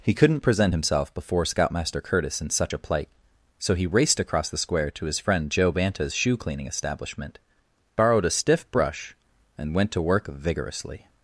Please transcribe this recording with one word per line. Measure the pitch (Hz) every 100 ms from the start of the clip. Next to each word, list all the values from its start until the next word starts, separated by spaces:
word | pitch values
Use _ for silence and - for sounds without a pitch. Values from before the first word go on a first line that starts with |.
He | -
couldn't | - 151 151
present | - 104 101
himself | 87 - 76 73
before | - - 90
Scoutmaster | 82 - 82 82 82 71
Curtis | - 92 71 -
in | 73
such | - 85
a | 73
plight, | - 78 - _ _ _ _ _
so | -
he | 90 90
raced | 101 147 -
across | 95 80 -
the | 78
square | - 85 73
to | -
his | 80 78
friend | - 92 76
Joe | - 92
Banta's | 90 95 - -
shoe | - 123
cleaning | 123 - 71 67
establishment, | - 71 73 - - 71 - _ _ _ _ _
borrowed | - 113 113
a | 87
stiff | - - 165 -
brush, | 85 69 - - - _ _ _ -
and | 76
went | 87 104
to | 92
work | 82 98 -
vigorously. | 71 80 76 64 - - 62 - _